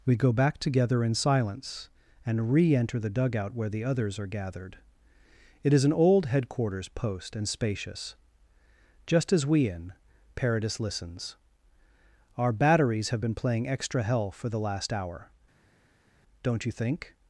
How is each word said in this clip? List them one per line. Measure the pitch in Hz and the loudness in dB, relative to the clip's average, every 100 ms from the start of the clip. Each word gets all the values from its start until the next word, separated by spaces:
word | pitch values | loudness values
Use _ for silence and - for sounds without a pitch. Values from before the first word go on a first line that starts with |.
We | - | 0
go | 117 131 | 2 4
back | 113 139 - | 4 2 0
together | 156 131 120 123 | 0 2 2 2
in | 117 | 2
silence | 110 147 135 107 110 - - - _ _ _ | 0 2 2 0 -6 -14 -16 -18 _ _ _
and | 120 113 113 | -4 -2 2
re | 143 175 | 4 6
enter | 135 117 123 | 4 2 -2
the | 107 | -4
dugout | 104 131 113 101 | -2 0 -2 -4
where | 120 107 | -6 -4
the | 107 | -4
others | 120 127 107 98 | -4 -2 -2 -4
are | 98 | -8
gathered. | 101 95 92 92 - _ _ _ _ _ _ - _ | -8 -8 -10 -16 -18 _ _ _ _ _ _ -20 _
It | 143 | 4
is | 139 | 6
an | 139 | 6
old | 165 170 196 143 | 6 6 6 4
headquarters | 135 123 - 110 95 92 | -2 -2 -4 -4 -4 -8
post, | - 113 92 - | -6 -4 -4 -8
and | 110 104 | -6 -6
spacious. | - 113 101 - - - - _ _ _ _ _ _ _ _ | -2 -4 -4 -8 -12 -14 -16 _ _ _ _ _ _ _ _
Just | - 165 - | 0 0 4
as | 180 | 0
we | 139 156 120 | 4 2 2
in, | 85 87 - _ _ _ | -2 -12 -16 _ _ _
Paradis | - 127 113 107 - | -4 0 0 -2 -4
listens. | 107 - 85 87 - - _ _ _ _ _ _ _ _ _ | -6 -6 -10 -12 -14 -16 _ _ _ _ _ _ _ _ _
"Our | - 123 | -2 -2
batteries | 107 143 165 131 110 107 | 2 4 6 4 0 -2
have | 117 | -2
been | 113 | -2
playing | 110 131 117 131 | -2 0 0 -2
extra | 135 - 131 | -6 -4 -2
hell | 107 123 101 | 0 0 -2
for | - 120 | -6 -6
the | 107 | -4
last | 104 98 - | -2 -4 -4
hour, | 107 92 85 - _ _ _ _ _ _ _ _ _ _ _ | -4 -6 -10 -18 _ _ _ _ _ _ _ _ _ _ _
don't | 127 117 120 | -4 -2 -4
you | |
think?" | - 117 165 - _ | -2 -2 -4 -8 _